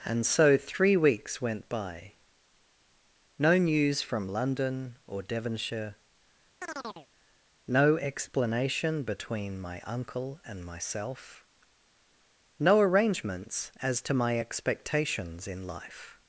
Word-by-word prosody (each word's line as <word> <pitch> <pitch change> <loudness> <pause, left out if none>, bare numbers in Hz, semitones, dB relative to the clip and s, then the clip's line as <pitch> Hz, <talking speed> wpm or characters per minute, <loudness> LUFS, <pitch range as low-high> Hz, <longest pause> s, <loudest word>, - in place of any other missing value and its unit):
And 115 +1 -1
so 145 +2 +7
three 190 +8 +3
weeks 145 - +2
went 110 -4 -4
by; 100 -4 -7 1.3
no 165 +5 +6
news 150 -5 +3
from 105 -6 -3
London 130 +3 -3
or 100 -1 -7
Devonshire, 110 -1 -5 1.7
no 145 +4 +5
explanation 135 +2 -1
between 105 -4 -6
my 90 -1 -10
uncle 125 +4 -6
and 95 -5 -11
myself, 105 +9 -8 1.1
no 190 +7 +7
arrangements 180 - +2
as 130 -2 0
to - - -1
my 120 -2 +1
expectations 115 - -2
in 95 0 -8
life. 90 -2 -12
120 Hz, 100 wpm, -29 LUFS, 105-145 Hz, 1.7 s, so